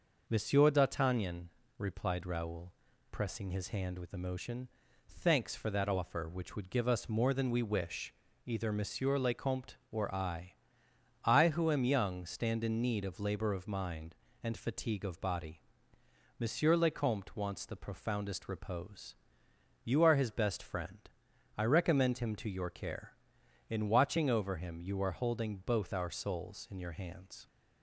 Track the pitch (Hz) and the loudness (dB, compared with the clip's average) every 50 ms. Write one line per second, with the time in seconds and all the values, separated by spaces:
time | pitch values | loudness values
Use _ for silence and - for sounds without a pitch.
0 | _ _ _ _ _ _ 117 107 - - - 139 147 151 139 143 139 - - - | _ _ _ _ _ _ -2 -2 0 4 6 8 8 8 8 6 4 4 4 0
1 | 135 131 127 120 101 90 87 87 85 87 _ _ _ _ _ - 101 95 - - | 2 2 2 2 0 -2 -4 -6 -10 -12 _ _ _ _ _ -4 -4 -4 -4 -2
2 | - 98 90 90 80 90 87 85 82 85 82 85 85 90 _ _ _ _ _ _ | 0 0 0 0 -2 -2 -2 -2 -2 -4 -6 -8 -10 -12 _ _ _ _ _ _
3 | _ _ - - 107 95 - - 101 95 90 95 90 - - 98 95 92 90 90 | _ _ -4 -4 -4 -4 -4 -6 -4 -4 -2 -4 -4 -2 -2 -2 -2 -2 -4 -6
4 | 90 - - 90 90 92 90 90 - - 117 123 127 - _ _ _ _ _ _ | -8 -6 -6 -4 -2 -2 -4 -4 -4 -6 -6 -6 -8 -10 _ _ _ _ _ _
5 | _ - - - - 175 160 131 110 - - - - 113 98 101 98 101 98 92 | _ -20 -20 -2 2 2 2 2 0 -4 -10 -4 -4 0 0 2 2 2 2 0
6 | 90 - - 85 80 80 85 92 87 - - 107 95 92 - 123 113 123 120 - | 0 -2 -4 -6 -6 -4 -6 -6 -8 -6 -6 -8 -8 0 0 0 2 2 2 2
7 | - - 107 110 120 135 131 131 131 127 117 123 120 104 104 95 87 82 - - | 0 0 2 2 2 2 2 2 2 2 2 2 2 2 2 0 0 -2 -6 -8
8 | - - _ _ _ _ _ _ _ 131 117 104 113 110 104 104 101 - - - | -8 -10 _ _ _ _ _ _ _ -4 -2 -2 0 0 0 0 0 -2 -2 -2
9 | 131 135 139 139 127 123 120 - - 135 131 131 123 - - _ _ _ - 110 | 0 2 2 2 2 0 0 0 0 0 0 0 -4 -10 -18 _ _ _ -2 -2
10 | 104 - - 95 95 90 85 82 87 90 - _ _ _ _ _ _ _ _ _ | -2 0 0 -2 0 0 -2 -4 -8 -10 -16 _ _ _ _ _ _ _ _ _
11 | _ _ _ _ - 117 120 139 165 170 143 160 165 160 151 139 123 123 139 127 | _ _ _ _ 2 6 6 6 6 6 4 2 2 2 4 4 4 4 4 4
12 | 107 95 90 92 87 - - - 117 113 113 113 113 113 113 113 120 127 117 104 | 2 2 0 -4 -6 -8 -6 -2 0 0 0 2 2 2 2 2 2 2 0 0
13 | 95 98 87 - 101 104 104 98 110 107 101 92 87 101 101 98 95 90 82 78 | -2 -4 -4 -2 0 0 0 0 0 0 0 -2 -2 -4 -2 -2 -2 -2 -4 -4
14 | 78 82 - _ _ _ _ _ - 117 113 - - - - - - 120 107 95 | -8 -10 -14 _ _ _ _ _ -4 -4 -4 -2 -4 -4 -4 -2 -2 -2 -2 -2
15 | 101 95 87 - - 92 90 85 80 80 82 - _ _ _ _ _ _ - _ | -2 -6 -6 -2 -2 -2 -2 -2 -4 -8 -12 -14 _ _ _ _ _ _ -20 _
16 | _ _ _ _ _ _ _ _ 120 113 - - 151 156 170 170 165 165 156 - | _ _ _ _ _ _ _ _ -4 -4 -2 2 4 4 6 6 4 2 2 2
17 | - 131 113 101 95 - - 107 101 101 98 - - - 107 - - - 92 - | 2 2 2 0 -2 -8 -6 -4 -2 -2 -2 -6 -8 -10 -10 -8 -6 -8 -8 -6
18 | - 113 104 104 101 101 95 - - - 120 101 - - 92 85 87 104 101 - | -4 -2 -2 -2 -2 -4 -6 -6 -6 -8 -8 -6 -4 -6 -4 -6 -6 -8 -12 -16
19 | - - - _ _ _ _ _ _ _ _ _ _ _ _ _ _ 113 123 151 | -16 -18 -18 _ _ _ _ _ _ _ _ _ _ _ _ _ _ 0 4 6
20 | 165 165 151 139 135 113 - - 107 104 - - - - - 90 82 - - 104 | 6 6 6 6 2 0 0 0 0 0 0 -4 -10 -6 -4 -4 -4 -6 -10 -16
21 | _ - _ _ _ _ _ _ _ _ _ - 107 117 139 170 170 - 151 139 | _ -20 _ _ _ _ _ _ _ _ _ -2 2 4 4 4 4 4 4 4
22 | 131 127 123 - 123 113 107 - - 110 95 92 90 87 - - - 85 - - | 4 2 2 0 -2 -4 -2 -2 -4 -4 -2 -2 -4 -4 -4 -6 -6 -6 -6 -6
23 | - - _ _ _ _ _ _ _ _ _ _ _ _ 113 107 107 101 107 120 | -10 -14 _ _ _ _ _ _ _ _ _ _ _ _ -2 -2 2 4 6 6
24 | 139 - - 170 156 139 120 110 95 98 92 80 85 87 82 82 87 92 98 95 | 4 4 2 2 2 4 2 2 2 -2 -4 -4 -4 -6 -6 -6 -4 -4 0 0
25 | 98 95 87 - 127 120 120 110 113 107 104 95 - - 120 110 98 - 107 92 | 0 0 0 0 -2 -2 0 -2 -2 -4 -4 -6 -2 0 0 0 0 -2 -2 -2
26 | 90 87 - - - 104 92 85 90 95 98 - - - 101 92 90 87 80 - | -2 -2 -4 -4 -4 -2 -2 -2 -4 -8 -12 -14 -12 -10 -8 -6 -6 -6 -6 -6
27 | 95 87 85 90 92 - - - - _ _ _ _ _ _ _ | -8 -8 -8 -12 -14 -16 -18 -20 -20 _ _ _ _ _ _ _